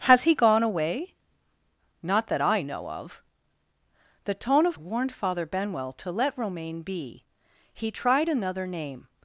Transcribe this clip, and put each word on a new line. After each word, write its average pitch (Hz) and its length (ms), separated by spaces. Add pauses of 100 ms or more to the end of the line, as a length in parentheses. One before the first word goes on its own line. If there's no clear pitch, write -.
"Has 254 180
he 330 100
gone 226 300
away?" 202 500 (880)
"Not 196 260
that 143 140
I 180 220
know 92 260
of." 90 320 (1040)
The 202 80
tone 277 320
of 339 120
warned 220 340
Father 180 340
Benwell 160 480
to - 180
let 240 260
Romayne 165 440
be. 160 440 (480)
He 220 180
tried 277 380
another 190 360
name. 147 420 (180)